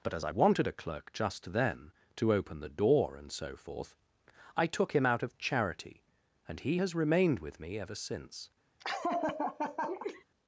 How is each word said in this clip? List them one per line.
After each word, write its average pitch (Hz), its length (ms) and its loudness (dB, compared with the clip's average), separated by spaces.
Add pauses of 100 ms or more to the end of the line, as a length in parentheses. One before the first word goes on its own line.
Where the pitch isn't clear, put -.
'But - 120 -4
as 78 100 -4
I 76 80 -2
wanted 139 380 4
a 82 100 -4
clerk - 380 -8
just 95 400 -4
then, 82 360 0 (260)
to 110 180 4
open 82 260 -2
the 76 80 -8
door 92 480 4
and 73 160 -12
so 67 240 -8
forth, 69 400 -10 (600)
I 156 100 2
took - 280 0
him 131 120 6
out 120 160 4
of - 160 -6
charity, - 640 0 (440)
and 85 140 -8
he 160 180 0
has 175 200 0
remained 160 440 4
with 76 200 -10
me 87 180 -6
ever 101 180 -6
since. - 540 -10 (2000)